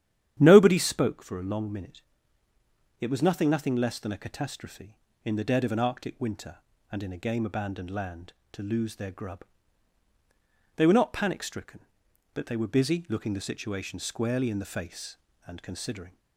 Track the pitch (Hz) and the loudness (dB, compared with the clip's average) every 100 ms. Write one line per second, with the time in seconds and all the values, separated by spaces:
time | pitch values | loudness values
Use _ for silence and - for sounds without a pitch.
0 | _ _ _ - 143 202 190 180 - - | _ _ _ 6 12 12 12 4 0 0
1 | 131 - - 92 92 107 107 101 85 - | -2 -2 -12 -8 -4 -4 -4 -8 -10 -18
2 | _ _ _ _ _ _ _ _ _ _ | _ _ _ _ _ _ _ _ _ _
3 | 120 127 165 180 151 151 147 123 120 - | -4 2 2 4 2 2 0 0 0 -2
4 | 107 101 - - 139 - - - 95 _ | -8 -6 -10 -8 -8 -8 -16 -16 -20 _
5 | _ _ 117 107 104 127 120 110 120 127 | _ _ -4 -2 0 0 0 0 -2 -2
6 | - - 120 101 - - _ _ _ 104 | -12 -6 -6 -6 -12 -18 _ _ _ -8
7 | 98 87 113 117 110 113 101 95 90 101 | -8 -6 -4 -2 -2 -4 -6 -8 -8 -6
8 | 95 85 90 _ _ - 101 113 110 - | -8 -10 -18 _ _ -12 -4 -2 -4 -6
9 | 98 92 101 92 - _ _ _ _ _ | -12 -10 -12 -12 -18 _ _ _ _ _
10 | _ _ _ _ _ _ _ - 160 220 | _ _ _ _ _ _ _ 2 6 6
11 | - - 202 - - - - - _ _ | 4 -2 -4 -4 -8 -12 -14 -20 _ _
12 | _ _ _ - - 117 110 135 135 170 | _ _ _ -12 -6 -4 0 2 2 -2
13 | 170 110 110 98 - - - 98 - 87 | -4 -6 -4 -4 -6 -8 -6 -8 -8 -10
14 | - - 117 127 127 101 98 107 85 - | -10 -4 -2 0 -2 -4 -6 -8 -10 -12
15 | - - _ _ - 87 - 92 - 104 | -16 -18 _ _ -16 -14 -12 -10 -10 -10
16 | 87 _ _ | -14 _ _